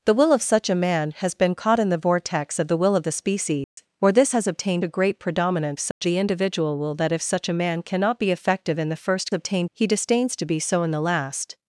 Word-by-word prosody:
The 215 - +5
will 295 +4 +6
of 265 - +4
such 220 -1 +2
a 190 - +2
man 170 -4 0
has 185 -3 -3
been 185 -1 +2
caught 220 +5 +2
in 220 -4 +2
the 175 - +1
vortex 170 -3 -1
of 170 -3 -1
the 170 - +1
will 195 +3 +3
of 180 - +1
the 160 - -3
species, 160 -7 -3 0.2
or 195 0 +6
this 255 +4 +5
has 230 -4 0
obtained 185 0 -1
a 185 - -1
great 190 +4 0
predominance 170 -4 -1
such - - -4
the 175 -1 +1
individual 190 -6 -1
will 150 +1 -3
that 165 0 0
if 165 - -2
such 185 -1 -1
a 175 - -1
man 170 -1 -1
cannot 200 +7 -1
be 200 -4 +1
effective 180 -2 -1
in 160 -1 -2
the 160 - -4
first 190 +2 -2
obtained, 175 -1 -2
he 220 -2 0
disdains 235 +4 +1
to 170 - -5
be 160 0 -1
so 175 +2 0
in 165 - -1
the 150 - -2
last. 155 -5 -2
180 Hz, 250 wpm, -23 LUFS, 165-195 Hz, 0.2 s, will